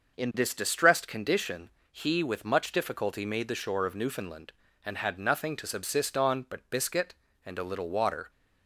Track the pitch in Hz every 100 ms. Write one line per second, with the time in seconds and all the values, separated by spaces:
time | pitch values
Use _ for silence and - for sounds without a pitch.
0 | _ - 123 120 120 - 101 - 165 170
1 | - 110 107 202 - 87 85 _ _ -
2 | 147 170 151 104 107 147 - 180 - 120
3 | 104 104 104 110 117 120 - 98 95 98
4 | 127 131 95 80 76 _ _ _ 104 98
5 | 107 92 104 147 156 147 - 104 92 143
6 | - 139 135 131 131 - _ 127 - 175
7 | 175 - _ _ - 92 90 95 85 98
8 | 110 85 - _ _ _